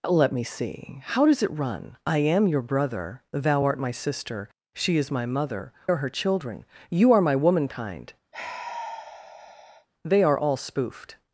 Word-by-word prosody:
Let 155 -7 +4
me 125 -2 -2
see. 125 - -8
How 270 - +3
does 295 -7 +5
it 205 - +1
run? 135 -4 -6
I 155 - +2
am 170 +8 +4
your 145 -7 +1
brother, 125 -5 -3
thou 140 0 +2
art 140 -1 +1
my 130 -2 -3
sister, 120 -4 -6 0.3
she 180 -3 +1
is 145 -1 0
my 125 -4 -2
mother, 125 -6 -4
are 180 -1 +3
her 140 -4 -3
children, 190 +5 -3 0.3
you 225 +8 +7
are 215 - +7
my 145 -6 +3
womankind, 135 - 0 1.9
they 195 +3 +4
are 145 -2 +5
all 145 -2 0
spoofed." - - -6
145 Hz, 160 wpm, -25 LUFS, 125-175 Hz, 1.9 s, you